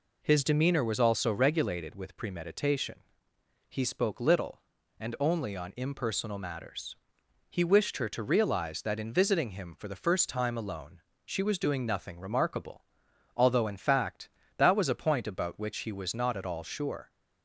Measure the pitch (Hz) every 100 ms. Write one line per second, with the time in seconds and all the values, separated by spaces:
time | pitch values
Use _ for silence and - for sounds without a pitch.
0 | _ _ - 151 139 147 165 170 117 110
1 | 117 113 120 104 135 160 117 87 80 92
2 | 92 - 107 90 82 - 139 139 - 87
3 | _ _ _ _ _ _ _ - 123 -
4 | 117 - 123 170 87 - _ _ _ _
5 | 113 117 147 175 117 98 90 - 131 139
6 | 117 - 107 101 92 85 - - - -
7 | _ _ _ _ _ - 170 202 208 -
8 | 117 - 107 180 202 98 82 80 110 107
9 | 110 131 196 180 120 95 90 - 98 92
10 | - 180 - 127 123 117 104 80 73 85
11 | _ _ - - 196 190 156 139 117 98
12 | - 87 95 123 165 - - - _ _
13 | _ _ _ - 123 123 110 101 - 135
14 | 107 _ - _ _ - 147 208 147 120
15 | 156 139 107 95 87 - 107 - 113 98
16 | 92 113 123 107 92 82 85 - 147 98
17 | - _ _ _